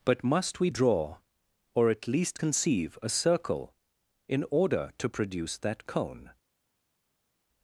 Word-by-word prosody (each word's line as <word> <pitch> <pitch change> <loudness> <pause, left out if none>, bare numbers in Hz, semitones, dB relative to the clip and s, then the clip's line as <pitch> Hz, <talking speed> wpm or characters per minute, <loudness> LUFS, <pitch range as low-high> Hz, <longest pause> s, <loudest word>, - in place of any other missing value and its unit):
'But 125 0 +2
must 155 +9 +1
we 180 -1 +3
draw, 120 - +2 0.6
or 115 -1 +6
at 110 - -3
least 150 +9 0
conceive 140 - +1
a 110 - -4
circle, 170 +8 +1 0.5
in 135 +3 0
order 185 +6 +2
to 125 - -1
produce 95 -8 -4
that - - -5
cone? - - -5
125 Hz, 125 wpm, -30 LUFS, 110-160 Hz, 0.6 s, or